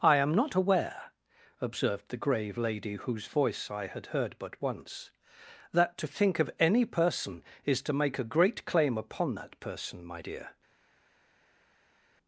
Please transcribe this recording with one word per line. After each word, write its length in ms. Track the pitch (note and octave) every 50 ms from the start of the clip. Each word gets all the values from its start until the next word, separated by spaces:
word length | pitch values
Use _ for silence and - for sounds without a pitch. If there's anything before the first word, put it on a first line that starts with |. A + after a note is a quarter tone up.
| -
"I 140 | E3 D3
am 160 | C#3 C#3 D3 D#3
not 220 | G3 C#4 C#4 -
aware," 560 | F#3 F#3 F#3+ F#3+ E3+ A2+ - - - - - _ _ _ _ _ _ - - _ _
observed 480 | - A#2 - - - A2+ G2+ G2 _ _
the 80 | -
grave 420 | A2+ - D3 B2+ A2+ G#2+ G#2 F#2+
lady 380 | A#2+ A#2 A2+ A2 G#2 - G#2+ G#2
whose 320 | G#2 - C3 A#2 G#2+ G#2
voice 420 | - - D3 C#3 A#2+ G2+ - - -
I 180 | G#2+ G#2 G2+
had 200 | F#2 - A#2 -
heard 300 | - - C#3+ B2 G#2 - _
but 220 | G2 F2+ - _
once, 500 | C#3+ C3+ A#2 D#2+ - - - - - - _ _ _ _ - - - - - - - - -
"that 240 | E3+ F3 - _
to 100 | - -
think 320 | C#3 - - G#3 G3 F3 -
of 120 | D3+ D3 -
any 280 | - E3 E3 G3+ B3 A#3+
person 580 | - - E3+ E3 F3 - - - - F2+ E2+ - - - - _
is 160 | - C#3 -
to 120 | - - C3+
make 240 | C#3+ D3 D3 D3
a 140 | - A#2 A2+
great 340 | - D#3 F3+ G#3+ A3 - -
claim 320 | - - E3+ D3+ C#3 A#2
upon 380 | A2 G#2+ _ - - F3 D3+ A2
that 240 | F2 D#2+ - - _
person, 460 | - A2 F#2 - - - - F#2 F2
my 160 | E2+ E2+
dear." 380 | E2+ D#2+ F#2 D#2+ C2+ - - - _ _ _ _ _ _ _ _ _ _ _ _ _ _ _ _ _ _ _ _ _ _ _ _ _ _ _ _ _ _ _ _ _ _